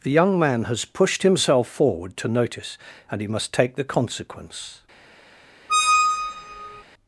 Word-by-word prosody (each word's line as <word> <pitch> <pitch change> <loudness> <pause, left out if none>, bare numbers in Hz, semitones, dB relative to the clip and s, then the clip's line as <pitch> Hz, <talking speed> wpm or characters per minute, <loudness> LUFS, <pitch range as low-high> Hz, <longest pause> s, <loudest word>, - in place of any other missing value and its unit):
The 135 - -3
young 175 +5 +4
man 130 -8 +1
has 120 -2 -4
pushed 190 0 0
himself 180 - +3
forward 90 +3 -2
to - - -5
notice, 120 0 -4 0.3
and 100 - -7
he 105 - -6
must 105 -1 -5
take 130 -1 0
the 140 - -4
consequence. - - -7
125 Hz, 125 wpm, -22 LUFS, 110-160 Hz, 0.3 s, young